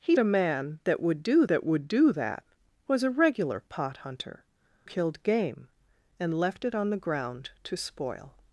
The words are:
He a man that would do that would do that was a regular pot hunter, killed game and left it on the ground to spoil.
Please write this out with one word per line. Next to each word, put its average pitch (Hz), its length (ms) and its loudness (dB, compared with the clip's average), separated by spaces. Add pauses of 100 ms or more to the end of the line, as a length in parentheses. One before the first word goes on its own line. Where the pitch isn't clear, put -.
He 330 140 4
a 240 80 4
man 156 600 0
that - 180 0
would 160 200 0
do 285 240 6
that - 180 2
would 151 220 0
do 269 240 4
that 131 320 -4 (460)
was 262 160 2
a 262 80 0
regular 226 480 2
pot 135 380 -8
hunter, - 460 -14 (380)
killed 165 400 -4
game 202 460 -2 (500)
and 165 180 -2
left 180 280 -2
it 233 100 -2
on 208 140 0
the 208 80 -2
ground 131 540 -6 (120)
to - 140 -8
spoil. - 580 -10 (180)